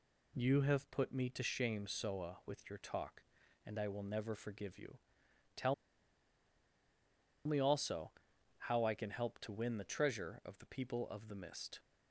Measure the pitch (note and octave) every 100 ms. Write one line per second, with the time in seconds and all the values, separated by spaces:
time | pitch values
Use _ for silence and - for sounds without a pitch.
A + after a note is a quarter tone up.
0 | _ _ _ C3+ B2 C#3 C#3 C#3 - -
1 | C3 C3 B2+ - B2 - A#2+ G#2+ G2+ -
2 | A2 G2 F2 F#2 - G#2 - G2+ - G2
3 | C#2+ - _ _ - _ - G#2+ G#2 G2+
4 | G2+ G#2+ A2 G#2+ - G2+ G2+ F#2 G2+ -
5 | _ _ _ _ _ - B2+ C#3 _ _
6 | _ _ _ _ _ _ _ _ _ _
7 | _ _ _ _ D3+ D3 C3+ D3 - E2+
8 | D#2 - _ _ _ _ - A#2+ A2 G#2+
9 | G#2+ G2+ A#2+ - - G#2 A#2+ A2+ G2 -
10 | D3 A2+ E2+ A2 - G2+ - - B2+ A#2+
11 | A#2+ G#2 A2 G2+ E2+ - - - _ _
12 | _